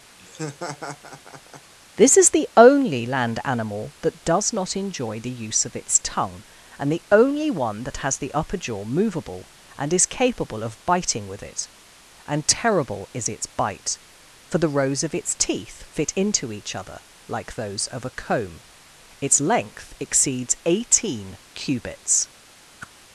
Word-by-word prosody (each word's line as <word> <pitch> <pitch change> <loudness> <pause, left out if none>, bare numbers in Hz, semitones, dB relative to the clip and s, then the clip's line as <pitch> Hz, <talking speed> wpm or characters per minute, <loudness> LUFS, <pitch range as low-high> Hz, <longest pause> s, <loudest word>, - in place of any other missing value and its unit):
This - - +9
is 375 -3 +10
the 340 - +1
only 240 - +8
land 120 -3 -2
animal 110 0 -5
that 165 +1 -4
does 175 +8 +2
not 190 -3 -4
enjoy 140 - -6
the 125 +2 -8
use 110 -4 0
of - - -13
its - - +3
tongue, 90 +3 -5 0.4
and 140 +2 -1
the 165 - -4
only 285 +8 +5
one 110 - -5
that 140 - -9
has 135 -1 -2
the 140 -3 -9
upper 155 +7 -3
jaw 115 - -7
movable, 145 - -4 0.3
and 145 +5 -4
is 180 - +6
capable 165 - -2
of 115 -1 -11
biting 170 - 0
with 100 +1 -13
it; - - -7 0.6
and 150 0 -5
terrible 150 - +1
is 125 -4 -3
its - - -6
bite, - - -4 0.5
for 180 - 0
the 170 -2 +1
rows 140 0 0
of 160 - -5
its - - -2
teeth - - -2
fit 155 - -3
into 195 - 0
each 105 -2 -9
other, - - -12 0.3
like - - -8
those 100 0 -4
of 130 -1 -11
a 130 - -7
comb. - - -5 0.6
Its - - +6
length - - -2
exceeds 125 -3 +2
eighteen 145 - +2 0.2
cubits. - - 0
140 Hz, 150 wpm, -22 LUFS, 115-185 Hz, 0.6 s, is